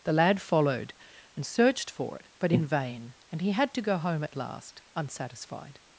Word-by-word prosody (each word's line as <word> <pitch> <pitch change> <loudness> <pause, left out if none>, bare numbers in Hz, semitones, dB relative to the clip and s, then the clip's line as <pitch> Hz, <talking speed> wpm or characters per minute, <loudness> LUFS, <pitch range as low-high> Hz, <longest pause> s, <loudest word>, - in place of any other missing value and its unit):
The 160 - +1
lad 180 +5 +6
followed 145 -8 +2 0.4
and 145 - -5
searched 250 - +4
for - - -6
it, - - -20
but 180 -3 +1
in 160 - +5
vain, 125 -5 -3 0.2
and 165 - -6
he 200 +3 +2
had 275 +6 +2
to 250 - -1
go 205 -4 +1
home 165 -3 -1
at 150 -1 -7
last, 125 - -9
unsatisfied. 130 -6 -8
160 Hz, 190 wpm, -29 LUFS, 140-195 Hz, 0.4 s, lad